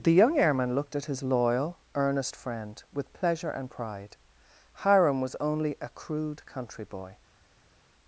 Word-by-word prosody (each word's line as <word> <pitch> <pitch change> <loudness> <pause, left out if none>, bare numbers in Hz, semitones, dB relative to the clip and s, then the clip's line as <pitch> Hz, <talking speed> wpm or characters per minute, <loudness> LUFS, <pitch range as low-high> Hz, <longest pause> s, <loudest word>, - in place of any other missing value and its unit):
The 165 - +6
young 235 - +7
airman 130 -4 +4
looked 140 +2 -2
at 145 -1 -2
his 140 -3 -4
loyal, 130 +5 +2 0.2
earnest 140 -1 0
friend 110 -4 -8
with 140 -1 -6
pleasure 170 -2 0
and 130 -2 -7
pride. 105 -4 -9 0.7
Hiram 175 -9 +6
was 130 0 -3
only 150 0 0
a - - -7
crude 155 -1 -6
country 120 -4 -9
boy. 95 -2 -12
140 Hz, 150 wpm, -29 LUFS, 125-155 Hz, 0.7 s, young